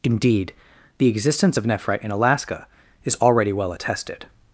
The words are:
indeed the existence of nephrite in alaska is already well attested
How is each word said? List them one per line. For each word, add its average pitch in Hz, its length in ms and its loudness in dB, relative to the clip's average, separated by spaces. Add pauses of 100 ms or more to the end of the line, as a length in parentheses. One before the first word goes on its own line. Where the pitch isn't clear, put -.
indeed 110 500 2 (440)
the 131 120 2
existence 131 500 0
of 110 80 -2
nephrite 104 380 -2
in 107 60 -8
alaska 110 580 -2 (360)
is 123 120 -4
already 117 360 4
well 98 220 -4
attested - 540 -8 (260)